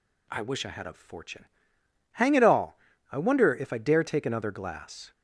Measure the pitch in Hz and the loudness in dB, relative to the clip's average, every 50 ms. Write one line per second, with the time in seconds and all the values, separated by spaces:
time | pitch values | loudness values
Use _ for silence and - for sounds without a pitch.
0 | _ _ _ _ _ _ - 135 104 117 135 - - 104 85 107 90 90 87 - | _ _ _ _ _ _ -10 -8 -6 -6 -6 -6 -8 -10 -10 -10 -12 -12 -12 -16
1 | - _ - 85 80 - - - - _ _ _ _ _ _ _ _ _ _ _ | -20 _ -16 -16 -14 -16 -18 -18 -18 _ _ _ _ _ _ _ _ _ _ _
2 | _ _ _ - 226 277 302 269 240 202 147 113 90 78 _ _ _ _ _ _ | _ _ _ 0 2 4 6 6 8 8 6 6 2 -6 _ _ _ _ _ _
3 | _ _ - 135 165 233 277 - - 160 123 117 135 - 131 117 110 143 151 160 | _ _ -8 -4 0 0 2 4 4 2 2 0 -6 -8 -8 -4 0 2 2 2
4 | 156 - - 147 - 131 117 113 107 107 98 101 95 90 80 76 - - - - | 2 0 -4 -4 -2 -2 -4 -4 -4 -6 -8 -8 -10 -10 -10 -12 -16 -18 -18 -20
5 | - - _ _ | -20 -20 _ _